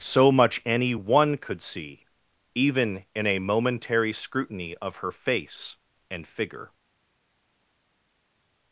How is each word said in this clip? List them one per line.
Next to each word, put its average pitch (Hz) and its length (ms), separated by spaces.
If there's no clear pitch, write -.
So 135 280
much 123 340
any 123 300
one 135 420
could 95 240
see 73 440
even 127 480
in 107 100
a 98 140
momentary 113 720
scrutiny 92 680
of 98 180
her 90 120
face - 640
and 85 160
figure. - 460